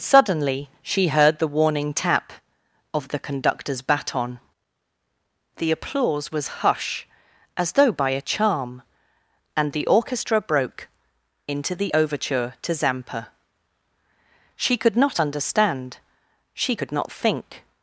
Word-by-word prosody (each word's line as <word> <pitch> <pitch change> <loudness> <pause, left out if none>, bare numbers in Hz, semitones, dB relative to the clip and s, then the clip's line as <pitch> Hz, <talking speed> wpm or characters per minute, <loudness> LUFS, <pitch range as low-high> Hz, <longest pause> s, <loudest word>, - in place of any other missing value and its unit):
Suddenly 145 - +4
she 190 -4 +1
heard 150 +1 +6
the 160 - +1
warning 150 -1 +1
tap - - +1 0.6
of 145 -3 -3
the 145 - -3
conductor's 135 -1 -2
baton; 125 -4 -1 1.2
the 165 - -1
applause 160 - -1
was 150 -2 -2 0.2
hush - - +1 0.5
as 175 -1 -1
though 280 -3 +6
by 140 -8 0
a 135 0 0
charm, 140 - -1 0.7
and 150 -2 +1
the 150 - -2
orchestra 225 -1 +2
broke 145 - -2 0.6
into 145 +5 -3
the 200 +2 -3
overture 140 -5 0
to 170 - -2
'Zampa.' 125 -4 -3 1.2
She 250 - +2
could 230 0 +2
not 265 -7 +3
understand, 145 -2 0 0.5
she - - 0
could - - -6
not - - -3
think. - - -3
150 Hz, 120 wpm, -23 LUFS, 135-180 Hz, 1.2 s, heard